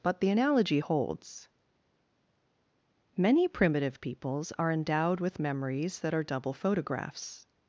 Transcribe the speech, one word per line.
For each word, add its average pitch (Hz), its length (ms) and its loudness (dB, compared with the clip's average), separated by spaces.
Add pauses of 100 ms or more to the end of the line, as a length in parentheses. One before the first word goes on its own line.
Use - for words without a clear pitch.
But 180 160 -2
the 190 100 2
analogy 220 500 4
holds. - 720 -2 (1700)
Many 277 320 4
primitive 147 520 2
peoples 139 600 -6
are 165 120 0
endowed 160 500 0
with 175 200 -2
memories 139 640 -4
that 160 120 -2
are 160 100 0
double 131 280 -4
photographs. - 960 -4 (220)